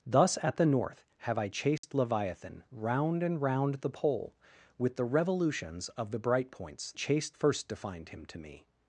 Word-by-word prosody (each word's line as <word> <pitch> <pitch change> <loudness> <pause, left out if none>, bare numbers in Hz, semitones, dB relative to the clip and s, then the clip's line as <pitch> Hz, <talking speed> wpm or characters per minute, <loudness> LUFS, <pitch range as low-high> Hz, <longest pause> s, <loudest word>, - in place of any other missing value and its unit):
Thus 185 0 +6
at - - 0
the 170 - +6
North 135 -6 +2
have 115 -1 -2
I 110 -2 0
chased 140 +11 -1
Leviathan 110 -9 -1
round 140 +10 0
and 170 -3 0
round 135 +1 +2
the 140 +1 -3
Pole 130 - -1 0.4
with 125 0 0
the 125 - 0
revolutions 150 - 0
of 115 -4 -7
the 120 - -3
bright 125 +3 +2
points 85 -11 -10
chased 150 +2 -1
first 145 -2 +2
defined 100 -6 -9
him - - -14
to 85 - -13
me. 75 -3 -16
125 Hz, 175 wpm, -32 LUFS, 110-150 Hz, 0.4 s, Thus